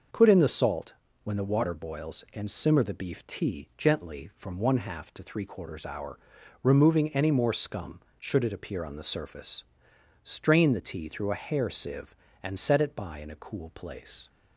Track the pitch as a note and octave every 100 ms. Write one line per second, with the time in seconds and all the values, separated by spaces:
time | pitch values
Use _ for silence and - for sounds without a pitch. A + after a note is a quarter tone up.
0 | _ - A3+ F#3+ C#3 - A#2 E2 - _
1 | _ _ - G2+ G2 G#2+ F2 E2 E2 D2+
2 | D#2+ - - A2 G2+ - D#3 D3+ G#2 E2+
3 | F2+ E2+ - - D#3 D2+ D2 _ D3+ D3+
4 | E2+ C#2+ D2 _ G2 F2+ A#2 B2+ G2 D#2+
5 | - - F2 A2 F#2+ - D#2+ D#2 D2+ D2
6 | C#2+ - _ - - _ B2+ C#3 D#3 D#3+
7 | D3+ C3+ D#3 C#3 A#2+ - - G2+ E2 -
8 | _ _ - C#3 A#2 G2 - F#2+ D#2 D2
9 | - F2 D2 D2 - - - _ _ _
10 | _ _ - - - D#3 D#3+ G#2+ - F#2
11 | D#2 - G2+ G2+ - D3 A2+ - E2+ C2+
12 | - _ _ _ F#2+ F#2+ - C#3+ D3 -
13 | F#2 D2+ D2+ D2+ - F#2+ D#2+ - F2 C2+
14 | - - - _ _